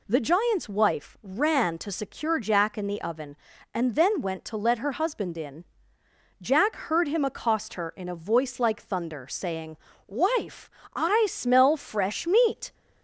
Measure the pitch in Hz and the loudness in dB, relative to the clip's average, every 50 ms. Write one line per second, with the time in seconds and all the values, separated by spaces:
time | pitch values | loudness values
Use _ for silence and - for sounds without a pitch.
0 | _ - 202 - 233 226 339 392 480 480 453 330 - - 196 202 220 190 165 143 | _ 2 0 0 2 2 2 2 2 2 0 0 -2 -4 0 2 2 2 2 -2
1 | - - - _ - 190 185 208 285 320 320 277 208 175 165 165 - 208 185 - | -8 -14 -20 _ -14 -10 -2 0 0 2 2 2 2 0 -2 -4 -8 -8 -6 -6
2 | 214 - - - - 311 330 294 190 196 214 202 208 214 - 220 202 202 202 - | -8 -10 -8 -6 -2 -2 -2 -2 0 2 2 2 2 2 -2 -6 -4 -4 -4 -4
3 | - 170 165 160 151 143 147 _ _ - - - - _ _ 226 254 254 202 277 | -6 -6 -6 -8 -10 -12 -12 _ _ -20 -20 -20 -20 _ _ -2 -2 0 2 4
4 | 330 403 440 330 196 190 190 175 _ - - 214 202 233 240 220 233 294 254 - | 4 4 2 0 -2 -2 -4 -4 _ -8 -6 0 0 0 0 0 -2 -4 -2 -2
5 | 311 330 - - 202 180 160 165 156 143 135 156 180 _ _ _ _ _ _ _ | -2 -4 -2 -4 -4 -4 -4 -6 -8 -8 -10 -14 -16 _ _ _ _ _ _ _
6 | _ _ _ _ _ _ _ _ 180 180 262 302 370 440 - - - - 311 330 | _ _ _ _ _ _ _ _ -2 2 4 4 4 2 0 -6 -4 0 0 2
7 | 339 294 294 320 285 269 - - - 240 220 208 - - - 185 170 165 _ - | 2 2 0 0 -2 -2 -4 -2 0 0 0 0 -2 -8 -8 -6 -6 -6 _ -8
8 | 180 180 180 165 160 190 220 247 277 - - - 247 226 214 - - _ 208 180 | -8 -8 -8 -8 -2 2 2 2 2 0 -2 0 0 0 0 -2 -4 _ -4 -2
9 | 170 160 156 139 127 - - - - 175 165 160 160 160 160 _ _ - - _ | -2 -4 -8 -10 -10 -10 -8 -6 -4 -4 -4 -4 -6 -8 -12 _ _ -20 -20 _
10 | _ - 190 226 311 427 508 - - - - - - - _ - - - _ - | _ -8 0 0 2 2 2 0 -2 -4 -12 -16 -20 -20 _ -20 -20 -12 _ -4
11 | 302 349 403 466 440 - - - - 247 247 254 262 277 311 285 - - - 214 | 0 2 2 2 2 0 -2 -4 0 4 6 6 6 6 4 0 -4 -4 -2 -2
12 | 185 202 - - - 330 359 466 508 427 - _ - - _ _ _ _ _ _ | -2 -2 -4 -4 -2 4 4 6 6 4 2 _ -10 -14 _ _ _ _ _ _